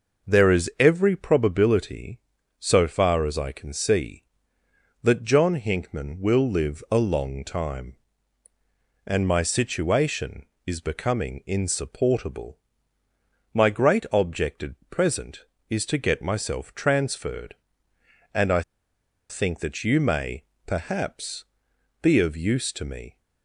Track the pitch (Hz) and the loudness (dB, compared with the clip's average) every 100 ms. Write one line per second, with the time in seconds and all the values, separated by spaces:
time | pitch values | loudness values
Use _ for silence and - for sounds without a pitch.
0 | _ _ - 101 95 90 85 - 139 170 | _ _ 2 6 8 6 2 4 4 6
1 | 196 185 - 147 110 87 110 110 - 58 | 0 0 2 2 4 2 4 4 0 -14
2 | 60 117 _ _ _ _ - 101 82 - | -14 -16 _ _ _ _ 2 4 4 2
3 | 92 85 76 78 67 - 73 71 - 101 | 2 2 0 -4 -8 -10 -12 -6 0 0
4 | 60 50 _ _ _ _ _ _ _ _ | 0 -14 _ _ _ _ _ _ _ _
5 | 117 117 113 139 175 170 110 92 - 76 | 0 0 4 4 4 0 0 -2 -2 -8
6 | 69 85 98 123 135 90 73 73 - 113 | -8 -4 2 2 2 0 0 -4 -2 0
7 | 110 78 67 67 - 87 78 65 64 65 | 2 0 -2 -8 -6 -6 -4 -6 -12 -18
8 | _ _ _ _ _ _ _ _ _ _ | _ _ _ _ _ _ _ _ _ _
9 | - 98 95 87 82 - 120 - 82 117 | -4 0 2 2 0 -2 -4 -4 0 0
10 | 151 - 64 - - _ - 85 - - | 0 -4 -10 -12 -20 _ -8 -6 -8 -6
11 | 123 123 69 67 - 98 92 - 67 - | -4 -2 -4 -8 -6 -4 -2 -6 -8 -2
12 | 127 123 80 58 58 - _ _ _ _ | 0 0 -4 -12 -14 -18 _ _ _ _
13 | _ _ _ _ _ 113 110 104 135 214 | _ _ _ _ _ 2 2 4 2 2
14 | - 104 90 82 76 _ 73 64 _ - | 2 0 0 -2 -4 _ -12 -12 _ -2
15 | 180 - 62 - _ _ _ 110 - 147 | -2 -2 -10 -18 _ _ _ -6 -4 -2
16 | 95 80 82 92 - 65 - - 147 139 | 0 -2 -2 -4 -4 -8 -8 -4 0 0
17 | 139 - 69 60 62 - _ _ _ _ | -2 -6 -8 -10 -14 -20 _ _ _ _
18 | _ _ _ 104 98 90 - _ _ _ | _ _ _ -2 2 0 -2 _ _ _
19 | _ _ _ - 95 80 78 - 104 147 | _ _ _ -4 -2 -2 -8 -4 0 2
20 | 139 76 65 64 _ _ - 90 - 190 | 2 0 -4 -10 _ _ -6 -6 -4 -6
21 | 135 - - - _ _ _ _ _ _ | -6 -8 -14 -14 _ _ _ _ _ _
22 | 160 139 85 78 90 127 - - 73 64 | 2 4 2 -2 -2 -2 -4 -8 -10 -10
23 | 60 _ _ _ | -14 _ _ _